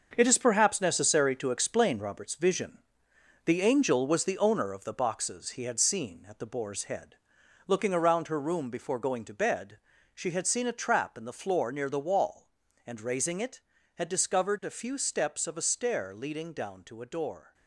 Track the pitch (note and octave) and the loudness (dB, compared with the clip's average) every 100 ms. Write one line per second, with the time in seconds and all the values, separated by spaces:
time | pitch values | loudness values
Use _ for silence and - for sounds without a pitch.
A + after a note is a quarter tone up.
0 | _ - A#3+ A#3+ B3 G3+ G#3+ - F3+ - | _ 4 4 6 4 6 4 4 0 2
1 | G#3+ D#3+ C#3 B2+ C3+ B2 - A3+ A3 A2 | 2 4 4 2 -2 -2 0 2 2 2
2 | G2+ G2 G#2 - F3 F3+ F#2 - _ _ | -6 -8 -12 0 0 0 -6 -12 _ _
3 | _ _ _ _ - F3 G3+ C#4 C4 B2+ | _ _ _ _ 0 4 4 4 6 4
4 | C3+ D#3+ - F#3+ G#3 G#3 G2 F#2+ - - | 4 2 2 2 2 2 -2 -4 -8 -2
5 | A#2+ A2 - F2+ F2+ - A#2+ A#2 - G3 | -2 -2 -8 -8 -12 -8 -6 0 0 0
6 | A#2+ E2+ G2+ G#2+ A2+ B2+ G#2 G2+ - G#2+ | -4 -10 -20 -12 -6 -4 -6 -6 -8 -8
7 | D2+ _ _ _ _ _ - F#3+ G#3 F3 | -10 _ _ _ _ _ -2 0 2 4
8 | E3 E3+ D#3 D#3 C#3 F3 B2+ A#2+ - B2+ | 4 2 0 -2 -2 -2 -4 -8 -4 -2
9 | C3+ B2 G#2+ G#2 A3 G2 G2+ - _ _ | -2 -2 -8 -2 0 0 -6 -20 _ _
10 | _ - F#3+ F3 F3 A#3+ B3 A#3+ - G#3+ | _ -8 -4 -2 -2 0 -2 -4 2 2
11 | F#2+ - A2+ - F#3+ F3+ A#2 C#3+ C#3 C#3+ | 2 -8 -12 -8 0 0 0 -2 -2 -2
12 | D3 F#3+ B2 - _ _ _ _ - A#2 | 2 2 2 -4 _ _ _ _ -12 -8
13 | A2+ C3 E3 F3+ B3+ - _ _ _ - | -4 -2 -2 -4 -6 -10 _ _ _ -8
14 | E3+ F3+ - F#3+ F#3 G#3 E3 - A#3 C#4 | -4 -2 2 2 2 -2 -4 -8 -8 -4
15 | - - D3+ - - D#3+ - - A#3+ F#3 | -4 0 -2 -2 -6 -4 -4 -2 -2 -2
16 | F#2+ G2+ C#3 D3+ E3 C3+ G#2 F#2+ F#2 A2+ | -4 -8 -8 -6 -8 -8 -8 -10 -18 -14
17 | B2 E3 C#3+ F2 - _ | -10 -6 -6 -8 -18 _